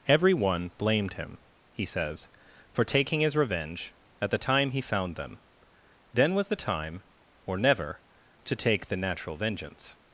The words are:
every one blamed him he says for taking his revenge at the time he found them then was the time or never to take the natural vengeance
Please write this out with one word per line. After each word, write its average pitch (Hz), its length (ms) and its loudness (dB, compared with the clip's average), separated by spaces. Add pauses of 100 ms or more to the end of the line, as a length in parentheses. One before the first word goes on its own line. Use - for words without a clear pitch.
every 165 260 6
one 92 440 0
blamed 104 360 2
him - 240 -10 (340)
he - 140 -4
says 78 440 -4 (420)
for 123 120 2
taking 143 380 2
his 151 140 0
revenge 90 580 -2 (280)
at 101 100 0
the 110 60 2
time 135 340 0
he 135 100 -2
found 92 340 -2
them 67 240 -10 (760)
then 147 220 4
was 196 140 0
the 208 80 -2
time 80 460 -6 (440)
or 95 120 -2
never 107 440 2 (440)
to 120 100 -2
take 107 300 2
the 98 100 -4
natural 90 400 -4
vengeance 90 600 -6 (180)